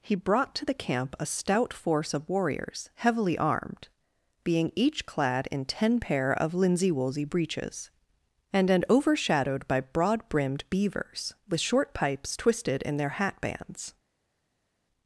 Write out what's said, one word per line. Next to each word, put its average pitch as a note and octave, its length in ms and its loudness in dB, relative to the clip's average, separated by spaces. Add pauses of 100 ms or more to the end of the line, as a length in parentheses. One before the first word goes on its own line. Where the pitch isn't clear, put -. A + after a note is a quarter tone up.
He - 140 0
brought G#3+ 400 0
to - 100 -6
the C#4 80 -2
camp B2+ 460 -4
a D#3 80 -4
stout - 440 0
force D#3 420 -2
of D3+ 140 -4
warriors, - 680 -4
heavily A3+ 420 2
armed, - 500 -2 (560)
being E3 320 2
each C4+ 300 0
clad C3 460 0
in C3+ 140 -4
ten A3+ 340 0
pair C3+ 340 0
of D#3+ 220 0
linsey F3+ 360 4
woolsey C3 320 0
breeches, - 680 -4 (600)
and F#3+ 200 4
and F#3 180 6
overshadowed E3 760 2
by C3 120 2
broad F3+ 480 0
brimmed C#3 440 0
beavers, - 640 -2 (120)
with E3+ 140 -2
short - 320 0
pipes - 420 -4
twisted C3+ 480 0
in D3 140 -2
their C#3+ 200 -2
hat - 260 -4
bands. - 520 -10 (1120)